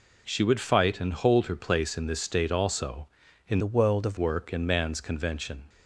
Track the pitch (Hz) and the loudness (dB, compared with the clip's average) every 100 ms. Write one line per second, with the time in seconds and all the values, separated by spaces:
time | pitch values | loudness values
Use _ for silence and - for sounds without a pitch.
0 | _ _ - - 107 - - 110 92 - | _ _ -10 0 2 2 4 4 4 0
1 | 90 82 123 120 - 80 - 85 78 - | -4 0 4 4 2 -6 0 0 0 -4
2 | 80 80 - 90 82 87 98 - 69 65 | -4 -4 -2 -2 0 0 0 -2 -6 -8
3 | 73 _ _ _ _ 101 104 120 110 104 | -14 _ _ _ _ -2 2 2 2 2
4 | 104 92 82 82 - 85 85 87 80 78 | -2 0 0 0 -4 -4 0 0 0 -4
5 | - 80 85 78 - 69 69 _ | -6 -4 -4 -4 -8 -10 -12 _